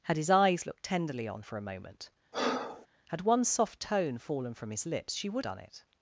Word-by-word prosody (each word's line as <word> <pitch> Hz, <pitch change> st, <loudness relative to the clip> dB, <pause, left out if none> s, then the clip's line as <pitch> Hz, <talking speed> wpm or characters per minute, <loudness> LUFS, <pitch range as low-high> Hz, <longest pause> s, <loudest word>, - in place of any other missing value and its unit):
Had 170 Hz, -, +1 dB
his 155 Hz, +4 st, +1 dB
eyes 190 Hz, -2 st, +7 dB
looked -, -, -11 dB
tenderly 155 Hz, -, -2 dB
on 105 Hz, +1 st, -8 dB
for 110 Hz, -, -10 dB
a 100 Hz, -1 st, -7 dB
moment, 95 Hz, -1 st, -12 dB, 1.0 s
had 165 Hz, +1 st, -6 dB
one 235 Hz, +5 st, +5 dB
soft 235 Hz, -2 st, +2 dB
tone 175 Hz, -, 0 dB
fallen 130 Hz, -2 st, -5 dB
from 115 Hz, -1 st, -10 dB
his 105 Hz, -, -3 dB
lips, 165 Hz, -, -3 dB
she 205 Hz, -, -3 dB
would 260 Hz, +6 st, -3 dB
done -, -, -6 dB
it. -, -, -17 dB
165 Hz, 210 wpm, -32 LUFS, 115-195 Hz, 1.0 s, eyes